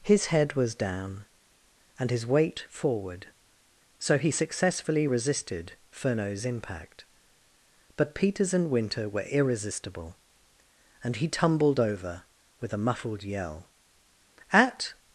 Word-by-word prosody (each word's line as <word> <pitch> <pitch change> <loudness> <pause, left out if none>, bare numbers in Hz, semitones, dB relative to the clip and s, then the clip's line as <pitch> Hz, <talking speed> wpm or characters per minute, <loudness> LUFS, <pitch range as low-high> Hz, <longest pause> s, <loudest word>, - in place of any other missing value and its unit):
His 210 -1 +5
head 150 -3 +3
was 120 -4 0
down, 95 -1 -5 0.7
and 125 -1 -1
his 120 -1 -1
weight 150 +6 +2
forward, 100 - -4 0.7
so 150 - +4
he 160 +2 +1
successfully 160 0 +1
resisted 125 - -1 0.2
Furneaux's 105 -5 -3
impact, 120 -3 -8 0.9
but 150 0 0
Peters 195 -1 +1
and 175 -3 +2
Winter 110 -3 -1
were 100 -1 -4
irresistible, 105 -10 -2 0.9
and 120 0 -3
he 165 - -1
tumbled 155 -4 +3
over 90 -6 -1 0.4
with - - -7
a - - -2
muffled 110 -2 -3
yell. 90 -5 -7 0.8
At - - +5
120 Hz, 115 wpm, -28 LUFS, 100-150 Hz, 0.9 s, His